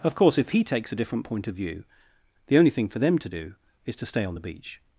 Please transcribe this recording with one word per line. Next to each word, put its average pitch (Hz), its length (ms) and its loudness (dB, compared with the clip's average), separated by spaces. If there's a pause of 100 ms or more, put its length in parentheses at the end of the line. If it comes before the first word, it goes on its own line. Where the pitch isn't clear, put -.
Of 160 120 0
course, 180 220 6
if 135 120 0
he 226 140 2
takes 120 280 -4
a 113 40 -6
different 113 300 -4
point 107 220 -6
of 101 80 -8
view, 85 280 -8 (640)
the 139 100 6
only 160 140 8
thing 113 160 -2
for 113 120 -6
them 160 200 2
to - 100 -8
do 85 260 -10 (320)
is 117 120 -8
to 113 100 -8
stay 110 180 -2
on 90 100 -6
the 85 80 -8
beach. - 400 -14 (180)